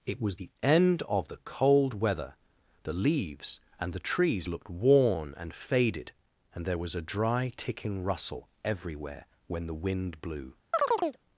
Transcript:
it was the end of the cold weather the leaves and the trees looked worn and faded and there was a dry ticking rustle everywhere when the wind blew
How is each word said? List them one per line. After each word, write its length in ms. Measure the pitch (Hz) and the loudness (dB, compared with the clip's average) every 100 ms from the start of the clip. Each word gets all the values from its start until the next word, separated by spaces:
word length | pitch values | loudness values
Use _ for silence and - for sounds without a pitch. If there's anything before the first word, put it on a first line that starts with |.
it 160 | - 107 | -6 -4
was 160 | 107 | -4
the 160 | 92 90 _ | -4 -10 _
end 400 | 135 160 180 170 - | 4 6 6 2 0
of 180 | 101 85 | -2 -2
the 120 | - | -12
cold 560 | - - 135 143 135 | -12 2 6 6 4
weather 420 | 107 107 82 67 - _ _ _ _ | 2 0 0 -4 -12 _ _ _ _
the 80 | - | -6
leaves 680 | 85 123 165 85 69 - - _ - | 0 0 0 -2 -8 -10 -10 _ -8
and 120 | 87 | -6
the 60 | - | -4
trees 500 | - - 180 104 85 | -2 2 2 2 -2
looked 220 | 85 - | -6 -8
worn 640 | 87 123 139 123 87 76 71 | 2 6 6 6 0 -4 -8
and 160 | 82 | -10
faded 580 | - - 131 120 87 64 _ _ _ _ | -10 -2 2 2 0 -10 _ _ _ _
and 120 | - | -6
there 120 | 87 87 | -4 -2
was 180 | 87 | -2
a 60 | 87 | -4
dry 500 | 80 101 113 120 127 - | -4 -2 0 0 -2 -4
ticking 460 | - - 107 98 | -6 -4 -4 -2
rustle 440 | 92 90 - 64 - _ | -2 -2 -4 -6 -12 _
everywhere 640 | 104 104 87 76 71 69 - _ _ | -4 -4 -6 -6 -8 -10 -16 _ _
when 180 | 85 | -4
the 100 | 82 | -4
wind 460 | 80 92 95 92 80 | -2 -2 0 -2 -6
blew 320 | 85 76 65 - _ 640 571 440 339 - _ | -6 -6 -8 -16 _ 0 2 2 0 -4 _